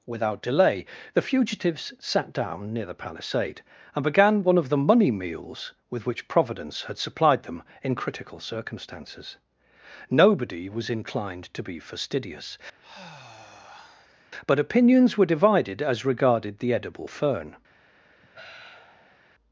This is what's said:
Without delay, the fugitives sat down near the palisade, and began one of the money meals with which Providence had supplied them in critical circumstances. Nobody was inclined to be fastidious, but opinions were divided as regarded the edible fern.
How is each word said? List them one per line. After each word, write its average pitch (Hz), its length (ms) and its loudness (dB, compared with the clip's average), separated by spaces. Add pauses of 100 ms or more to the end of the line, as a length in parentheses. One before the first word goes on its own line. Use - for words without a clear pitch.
Without 110 340 -4
delay, 131 440 2 (280)
the 170 80 2
fugitives 185 760 -2
sat - 340 -4
down 101 400 -6
near 110 140 -6
the 87 80 -10
palisade, - 640 -6 (320)
and 143 100 -2
began 196 380 4
one 180 160 4
of 143 120 2
the 143 80 2
money 170 340 4
meals 85 640 -8 (180)
with 123 160 -6
which 120 200 -6
Providence 113 580 -2
had - 120 -10
supplied 139 460 2
them - 180 -10 (220)
in 131 100 0
critical - 460 -8
circumstances. - 960 -12 (720)
Nobody 123 600 4
was 113 200 -6
inclined 101 640 -8
to - 80 -8
be 95 180 -10
fastidious, - 800 -8 (1900)
but 143 140 4
opinions 247 560 6
were 196 100 6
divided 156 560 2
as 120 220 -2
regarded 117 560 2
the 120 140 0
edible 90 340 -4
fern. 101 520 -4 (1900)